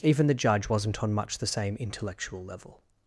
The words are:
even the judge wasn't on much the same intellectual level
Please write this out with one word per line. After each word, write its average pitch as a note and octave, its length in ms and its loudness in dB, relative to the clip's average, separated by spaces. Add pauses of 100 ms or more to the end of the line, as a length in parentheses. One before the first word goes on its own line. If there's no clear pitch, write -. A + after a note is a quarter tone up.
even D3+ 220 6
the D3 80 6
judge A2 380 2
wasn't G#2 340 0
on G#2+ 100 0
much G#2 260 -4
the A#2 80 -4
same G2+ 320 -4
intellectual G2 640 -8
level F#2 380 -16 (240)